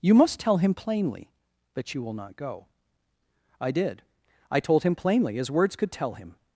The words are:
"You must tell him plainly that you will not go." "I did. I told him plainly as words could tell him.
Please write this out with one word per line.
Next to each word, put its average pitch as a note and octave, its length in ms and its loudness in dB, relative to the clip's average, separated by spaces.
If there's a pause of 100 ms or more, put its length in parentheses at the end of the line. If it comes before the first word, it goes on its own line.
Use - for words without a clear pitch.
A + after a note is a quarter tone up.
"You G3 140 6
must D#4 240 6
tell G#3+ 180 2
him F#3+ 160 2
plainly F3+ 560 -4 (460)
that - 180 -8
you C#3 80 -6
will A2+ 140 -8
not G2+ 200 -12
go." B2 300 -12 (920)
"I C3 100 -2
did. C3+ 320 -4 (480)
I C#3 100 0
told D#3 220 2
him F3 140 2
plainly F#3 420 0
as C3 140 -6
words F3+ 240 0
could G#3 160 -4
tell B2+ 240 -6
him. F2 220 -18 (180)